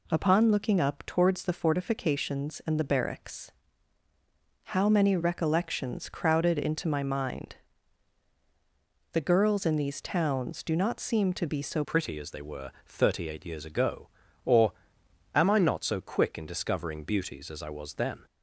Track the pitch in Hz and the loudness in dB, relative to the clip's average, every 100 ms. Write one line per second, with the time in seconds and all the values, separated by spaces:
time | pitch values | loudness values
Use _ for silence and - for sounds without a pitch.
0 | _ - 190 196 226 208 220 196 139 - | _ 0 4 4 6 4 2 2 2 -2
1 | - - 180 190 - 170 165 160 - 220 | -4 2 4 2 -4 0 2 2 0 -2
2 | 165 143 - 139 143 - - 156 143 135 | 0 -2 -2 -4 -4 -6 -2 -2 2 0
3 | 123 - - - - _ _ _ _ _ | 0 -6 -12 -16 -16 _ _ _ _ _
4 | _ _ _ _ _ _ - 190 208 214 | _ _ _ _ _ _ -4 0 4 4
5 | 202 185 170 170 156 160 - - 127 123 | 4 4 0 0 0 0 0 -6 -6 -6
6 | - - 160 160 170 165 - 156 165 143 | -10 -2 2 4 2 0 -2 -2 -2 -2
7 | 139 135 131 - - - _ _ _ _ | -2 -2 -4 -6 -12 -16 _ _ _ _
8 | _ _ _ _ _ _ _ _ _ _ | _ _ _ _ _ _ _ _ _ _
9 | _ 165 147 180 214 202 165 156 143 - | _ -2 2 4 4 2 0 0 -2 -4
10 | - 180 160 131 127 156 - 160 190 - | -6 -2 0 0 -4 -6 -2 0 0 -2
11 | - 220 190 180 151 143 143 156 151 165 | -2 0 0 0 -4 -4 -4 -4 0 -2
12 | - 76 73 73 73 71 67 - _ - | -2 -8 -8 -10 -10 -10 -10 -14 _ 0
13 | 117 - 80 78 92 78 76 80 127 67 | 2 2 -6 -6 -8 -8 -6 -2 -2 -4
14 | - _ _ _ - 117 110 _ _ _ | -16 _ _ _ 4 4 4 _ _ _
15 | _ _ _ 139 185 208 165 90 - 98 | _ _ _ 2 4 4 2 2 -2 -4
16 | - - 165 - 82 87 - 92 82 78 | -2 0 0 0 -10 -6 -2 -2 -2 -6
17 | 76 104 - 69 73 78 76 76 76 - | -2 -2 -2 -12 -12 -10 -8 -8 -10 -4
18 | 127 120 - _ | -6 -6 -18 _